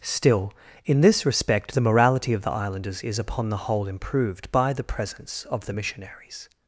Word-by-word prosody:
Still, 100 Hz, +1 st, +2 dB, 0.3 s
in 145 Hz, -2 st, +3 dB
this 200 Hz, -3 st, +6 dB
respect, 115 Hz, -5 st, +1 dB
the 135 Hz, -, +3 dB
morality 120 Hz, +2 st, +4 dB
of 110 Hz, -, -2 dB
the -, -, -3 dB
islanders 95 Hz, -2 st, -6 dB
is, 115 Hz, -1 st, -4 dB
upon 115 Hz, 0 st, -4 dB
the 105 Hz, 0 st, -5 dB
whole, 105 Hz, -2 st, -1 dB
improved 100 Hz, +1 st, -4 dB
by 130 Hz, +1 st, +3 dB
the 135 Hz, 0 st, -6 dB
presence -, -, -8 dB
of -, -, -5 dB
the -, -, -6 dB
missionaries. 105 Hz, 0 st, -9 dB
110 Hz, 180 wpm, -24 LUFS, 100-130 Hz, 0.3 s, this